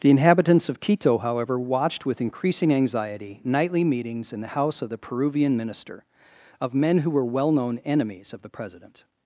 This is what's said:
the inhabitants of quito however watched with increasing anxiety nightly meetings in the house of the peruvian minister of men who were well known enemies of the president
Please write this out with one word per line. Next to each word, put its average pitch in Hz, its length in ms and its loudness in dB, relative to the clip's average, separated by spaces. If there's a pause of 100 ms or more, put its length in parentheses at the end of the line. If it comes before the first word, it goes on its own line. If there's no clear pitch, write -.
the 143 80 6
inhabitants 165 580 6
of 127 120 -6
quito 151 400 2
however 120 400 -2
watched 131 480 -2
with 127 140 -4
increasing 156 520 0
anxiety 107 720 -2
nightly 170 400 0
meetings 117 500 -2
in 107 80 -8
the 110 60 -8
house 147 340 -2
of 123 80 -6
the 113 80 -8
peruvian 139 580 0
minister 113 500 -8 (540)
of 127 140 -4
men 156 260 2
who 156 120 0
were 139 120 2
well 131 280 0
known 123 340 -2
enemies 110 480 -4
of 113 80 -16
the 110 80 -18
president 95 560 -16 (200)